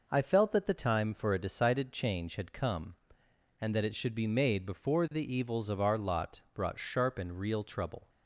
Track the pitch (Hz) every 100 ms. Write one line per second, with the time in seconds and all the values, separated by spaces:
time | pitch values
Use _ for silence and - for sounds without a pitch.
0 | _ 143 - 190 214 208 - 190 123 110
1 | 107 107 107 95 95 - 120 127 131 -
2 | 123 92 85 - 90 - 131 87 80 -
3 | _ _ _ _ _ _ 110 107 107 101
4 | 123 113 110 113 139 101 92 92 - 160
5 | 165 151 139 127 123 117 107 101 101 110
6 | 98 85 - - _ - 90 - - 127
7 | 127 - 90 87 101 110 104 - 85 -
8 | - _